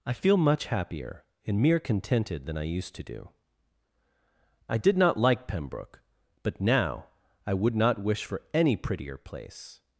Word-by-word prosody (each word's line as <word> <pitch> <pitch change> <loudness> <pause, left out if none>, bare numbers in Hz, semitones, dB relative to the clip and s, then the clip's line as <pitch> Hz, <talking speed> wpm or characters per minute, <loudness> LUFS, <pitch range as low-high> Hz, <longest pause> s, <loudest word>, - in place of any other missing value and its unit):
I 125 - -2
feel 195 +10 +4
much 150 -3 +3
happier 100 -9 -6 0.2
and 105 0 -1
mere 165 +5 +5
contented 110 - -2
than 80 - -6
I 75 - -4
used 85 +4 -5
to - - -10
do. - - -13 1.4
I 115 - 0
did 190 - +4
not 180 -9 +4
like 125 +2 +3
Pembroke, 70 -6 -9 0.4
but - - -4
now - - +1 0.4
I 95 - -1
would 110 +4 +1
not 110 -1 +2
wish 105 +1 -1
for - - -7
any 155 -7 +4
prettier 70 -5 -6
place. 70 - -15
110 Hz, 160 wpm, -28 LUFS, 90-145 Hz, 1.4 s, mere